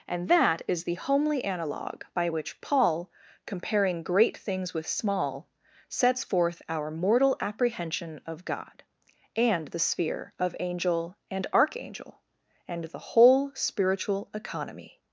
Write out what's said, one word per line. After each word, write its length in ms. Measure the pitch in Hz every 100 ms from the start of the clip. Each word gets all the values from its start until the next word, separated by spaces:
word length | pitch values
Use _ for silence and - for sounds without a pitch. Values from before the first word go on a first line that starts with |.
| -
And 220 | 175 180
that 320 | 339 220 165 -
is 160 | 175
the 120 | 170
homely 480 | 170 - 277 302 294
analogue 600 | - 180 156 - - - -
by 160 | - 175
which 340 | 160 - -
Paul, 500 | - 277 202 160 180 _ - _
comparing 580 | - 180 - 214 196 170
great 340 | 160 185 226 -
things 360 | - 190 180
with 140 | 160 160
small, 600 | - 208 196 143 139 - _ _ _ _
sets 340 | - 247 262
forth 380 | - 180 170 170 -
our 220 | 160 151
mortal 460 | 160 190 240 269 -
apprehension 800 | 196 214 247 220 165 - 165 160 -
of 180 | 165
God 380 | 180 123 - - _ _ _ _ _
and 340 | - 240 175 156
the 100 | 170
sphere 540 | - - 156 - - _
of 160 | 180 -
angel 560 | 180 175 180 170 170 - _
and 160 | 190 190
archangel 680 | 208 302 - - 196 - - _ _ _ _ -
and 180 | 170
the 140 | 165 -
whole 520 | - - 240 269 277
spiritual 760 | - - - 185 190 - 196 208
economy. 680 | - - 165 147 82 - _ _